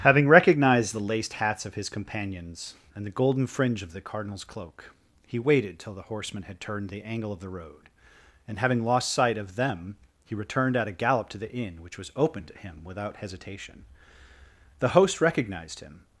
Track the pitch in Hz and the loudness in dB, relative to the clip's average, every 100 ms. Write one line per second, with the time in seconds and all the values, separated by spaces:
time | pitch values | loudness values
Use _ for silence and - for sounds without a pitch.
0 | 139 139 143 165 180 151 135 123 110 107 | 8 6 10 8 8 6 6 6 2 -4
1 | 104 113 110 - 107 107 104 107 98 104 | -2 -2 -4 -2 -2 -2 -6 -8 -8 -8
2 | 98 110 98 90 85 85 - - _ 104 | -8 -6 -6 -8 -12 -12 -16 -16 _ -10
3 | 104 95 131 135 127 - 127 110 92 90 | -8 0 2 2 0 0 0 0 -6 -12
4 | - 107 101 101 - 113 85 - - _ | -10 -8 -8 -10 -12 -12 -12 -16 -20 _
5 | _ _ _ 120 123 143 104 85 - 95 | _ _ _ -2 4 4 2 -10 -14 -14
6 | - 107 - 104 92 92 - 104 98 101 | -10 -8 -8 -10 -12 -12 -8 -6 -6 -10
7 | 104 113 107 95 92 92 80 73 - _ | -8 -6 -6 -8 -10 -12 -12 -18 -20 _
8 | - - - _ - 101 127 123 113 123 | -20 -20 -20 _ -12 -2 2 2 2 2
9 | - - 123 107 98 90 131 92 90 104 | 2 2 2 0 -6 -2 -2 -2 -10 -14
10 | - _ _ 104 107 135 131 123 107 90 | -20 _ _ -8 -2 0 2 2 0 0
11 | 117 127 104 101 110 123 107 82 85 - | 2 2 0 -10 -8 -6 -8 -10 -14 -12
12 | 87 - 160 - - - 95 78 82 92 | -10 0 0 0 -14 -16 -16 -14 -12 -8
13 | 104 - 104 92 - 98 - - - - | -8 -8 -12 -10 -14 -14 -14 -18 -20 -20
14 | - - - - - _ _ _ 123 175 | -20 -20 -20 -20 -20 _ _ _ 4 6
15 | 190 - 160 160 110 90 80 - 78 73 | 6 4 2 2 -2 -6 -8 -14 -16 -20
16 | _ _ | _ _